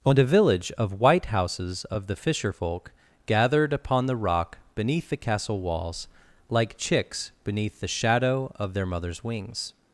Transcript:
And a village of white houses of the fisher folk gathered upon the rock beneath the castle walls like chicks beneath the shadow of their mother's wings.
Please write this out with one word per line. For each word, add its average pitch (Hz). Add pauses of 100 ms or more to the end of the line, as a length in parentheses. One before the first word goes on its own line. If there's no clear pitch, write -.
And 135
a 139
village 135
of 98
white 143
houses 92
of 98
the 101
fisher -
folk 90 (320)
gathered 139
upon 131
the 131
rock 87 (160)
beneath 135
the 143
castle 107
walls 85 (420)
like 117
chicks - (140)
beneath 104
the 98
shadow 127
of 98
their 98
mother's 87
wings. 110 (200)